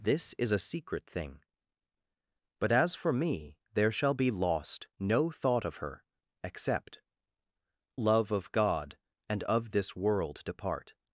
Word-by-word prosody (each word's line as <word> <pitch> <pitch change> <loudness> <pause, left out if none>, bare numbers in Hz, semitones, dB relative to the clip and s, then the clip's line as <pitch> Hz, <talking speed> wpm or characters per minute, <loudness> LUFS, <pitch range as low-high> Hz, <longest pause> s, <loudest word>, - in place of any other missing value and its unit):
This 145 +10 +3
is 120 -2 +2
a 105 - +5
secret 160 - -1
thing: 75 -6 -8 1.2
but 110 - +1
as 130 +9 +5
for 165 - 0
me, 85 - -2 0.2
There 105 +1 +4
shall 140 +5 +2
be 130 -1 +3
lost 90 -7 -1
no 115 +11 +2
thought 125 -7 +1
of - - -5
her, - - -9 0.4
except - - -2 0.9
Love 110 0 +3
of 100 -3 -2
God 105 -2 +1 0.3
and 105 -1 -2
of 115 -1 +1
this 100 -3 0
world 100 +2 0
depart. - - -6
110 Hz, 140 wpm, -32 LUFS, 100-125 Hz, 1.2 s, a